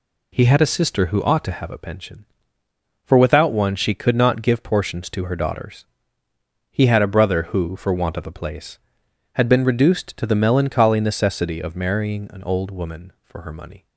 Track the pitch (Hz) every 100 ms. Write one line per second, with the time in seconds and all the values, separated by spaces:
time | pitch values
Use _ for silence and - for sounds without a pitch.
0 | _ _ _ - 123 143 156 - 170 -
1 | 90 98 - 156 - 87 90 - - 90
2 | - 104 - _ _ _ _ _ _ _
3 | _ 131 127 143 160 110 98 98 - 101
4 | - 117 123 117 110 117 - 104 - 87
5 | 92 - 90 87 85 82 104 - _ _
6 | _ _ _ _ _ _ _ - 127 113
7 | 104 107 104 87 80 98 87 92 98 90
8 | 87 85 87 - 80 78 - - _ _
9 | _ _ _ - 120 127 127 120 143 180
10 | - - 110 107 110 131 139 - 110 110
11 | 107 - 101 - 85 82 82 82 90 104
12 | 104 104 101 95 92 92 95 92 82 80
13 | 87 _ _ - 85 80 71 - _